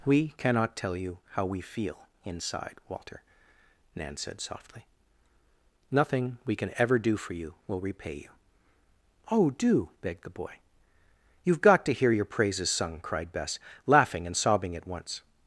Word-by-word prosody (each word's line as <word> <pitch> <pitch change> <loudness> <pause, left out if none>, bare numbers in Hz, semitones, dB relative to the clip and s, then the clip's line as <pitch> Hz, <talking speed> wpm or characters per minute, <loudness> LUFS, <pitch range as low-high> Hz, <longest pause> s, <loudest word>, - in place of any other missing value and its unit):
"We 145 +2 +4
cannot 120 -5 +1
tell 90 -3 -4
you 90 -1 -8
how 100 - -2
we 95 0 -4
feel, - - -8 0.2
inside, 85 -1 -7
Walter," - - -12 0.7
Nan - - -9
said - - -7
softly. - - -11 1.0
"Nothing 130 -3 +1
we 110 -4 0
can 100 -2 -5
ever 120 +1 +5
do 110 -1 +1
for 100 - -9
you 85 -3 -10
will 95 -3 -4
repay 95 +1 -7
you" - - -14 1.0
"Oh, 205 -10 +5
do!" 235 - +2
begged - - -7
the - - -12
boy. - - -11 0.8
"You've 175 -4 +2
got 200 -4 +9
to 145 - +2
hear 125 0 +4
your 105 -2 +3
praises 100 -5 +1
sung!" 80 -6 -1
cried 85 0 -6
Bess, - - -4 0.3
laughing 85 - +6
and 85 0 -7
sobbing 95 -3 +2
at 85 - -12
once. 90 -2 -8
105 Hz, 160 wpm, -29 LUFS, 90-130 Hz, 1.0 s, got